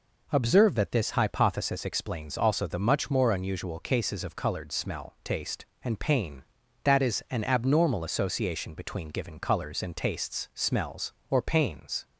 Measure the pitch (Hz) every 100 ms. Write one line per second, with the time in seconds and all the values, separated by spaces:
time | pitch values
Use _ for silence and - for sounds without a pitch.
0 | _ _ _ 143 117 175 214 117 101 117
1 | - - 107 - 110 101 - 92 95 -
2 | - 82 76 - 113 - 95 92 104 143
3 | - 135 123 95 95 95 92 82 - 127
4 | - 98 87 - 123 90 76 - 95 78
5 | - _ - 87 76 - - _ 123 110
6 | - 139 82 69 - _ _ _ - 139
7 | 131 - - 120 110 127 123 151 170 101
8 | 82 - 98 - 101 82 - 78 - 101
9 | 80 85 82 78 - 101 76 73 92 82
10 | 113 85 - - - - - 117 76 -
11 | - _ _ 131 - 160 120 73 - -
12 | -